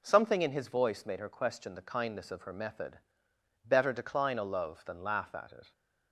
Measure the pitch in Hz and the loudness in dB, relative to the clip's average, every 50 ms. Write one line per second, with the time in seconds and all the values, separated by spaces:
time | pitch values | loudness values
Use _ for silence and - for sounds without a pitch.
0 | _ - - 208 226 226 220 185 170 143 131 147 123 - - 123 127 113 101 - | _ 8 8 8 8 8 4 2 2 2 0 -2 -4 0 2 2 2 2 2 -2
1 | - 107 95 92 104 101 - - 131 117 - - - 104 92 87 - - - 123 | -6 -8 -6 -6 -6 -10 -6 -2 -2 -2 -2 -4 -12 -10 -10 -10 -12 -4 -4 -2
2 | 117 113 107 98 90 - 95 87 - 98 90 98 107 107 - - 82 64 - - | -2 -2 -4 -8 -8 -8 -10 -10 -10 -12 -8 -6 -8 -8 -6 -8 -10 -10 -10 -16
3 | _ _ _ _ _ _ _ _ _ _ _ _ _ 113 131 131 131 139 123 113 | _ _ _ _ _ _ _ _ _ _ _ _ _ 4 4 4 4 4 -2 -4
4 | - - - 143 139 139 127 113 101 98 98 92 85 78 78 - - 90 87 87 | -8 -2 -2 0 0 0 0 -2 -2 -2 -2 -2 -2 -4 -8 -12 -12 -12 -10 -8
5 | 92 104 107 101 90 - - 85 - - - 58 - - _ _ _ _ _ _ | -4 -2 -2 -2 -4 -6 -12 -12 -12 -14 -18 -20 -20 -20 _ _ _ _ _ _
6 | _ _ | _ _